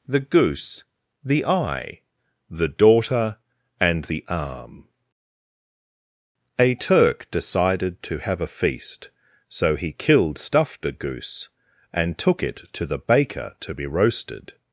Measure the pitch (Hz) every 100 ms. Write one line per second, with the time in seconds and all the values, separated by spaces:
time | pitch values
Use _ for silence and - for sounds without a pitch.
0 | - 139 135 170 98 71 - - _ _
1 | _ _ 131 147 - 185 110 65 - -
2 | _ _ _ _ _ 80 80 76 107 113
3 | - 123 110 101 _ _ _ _ 90 82
4 | 73 80 - 87 71 64 58 57 _ _
5 | _ _ _ _ _ _ _ _ _ _
6 | _ _ _ _ _ - 127 127 - 185
7 | 85 - - 85 - 92 90 92 92 87
8 | - 80 - 87 82 - 87 64 - -
9 | - _ _ _ _ - 82 73 85 -
10 | - 143 82 73 - 147 156 - 73 69
11 | 71 62 - - - _ _ _ _ 85
12 | 85 82 - 180 67 - - - 73 71
13 | - 127 143 - 57 _ - 69 71 80
14 | 113 - - 55 - _ _